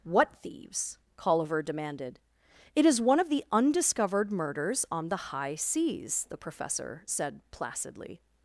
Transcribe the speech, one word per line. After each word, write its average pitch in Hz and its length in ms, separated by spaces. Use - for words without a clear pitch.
"What 196 380
thieves?" - 560
Colliver 160 460
demanded. 147 580
"It 302 120
is 262 120
one 254 200
of 349 120
the 285 220
undiscovered 214 800
murders 160 640
on 165 160
the 185 260
high 139 220
seas," - 720
the - 80
professor - 680
said 143 340
placidly. - 680